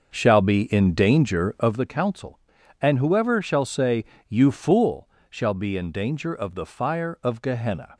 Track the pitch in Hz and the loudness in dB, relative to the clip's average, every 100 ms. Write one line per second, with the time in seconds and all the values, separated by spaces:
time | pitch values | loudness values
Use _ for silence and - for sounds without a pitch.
0 | _ - 127 107 98 101 - 104 95 85 | _ 0 6 6 6 2 2 2 2 4
1 | 101 151 135 87 92 - 117 110 123 147 | 4 4 2 0 -2 -2 -4 -2 -6 -4
2 | 196 - - _ _ _ _ _ 139 139 | -4 -6 -16 _ _ _ _ _ 0 0
3 | 147 202 226 233 - 147 135 - 127 117 | 2 0 0 -2 -2 -2 -2 -2 -2 -2
4 | - _ _ 107 139 - - 208 202 71 | -4 _ _ 2 4 2 2 2 2 -4
5 | _ _ _ - 113 98 101 98 87 98 | _ _ _ -4 -4 -2 -4 -4 -6 -6
6 | 107 147 165 165 98 90 - - 135 165 | -6 -6 -8 -8 -8 -8 -12 -6 -6 -4
7 | 165 165 123 117 131 123 117 98 135 | -8 -6 -6 -4 -6 -4 -4 -6 -10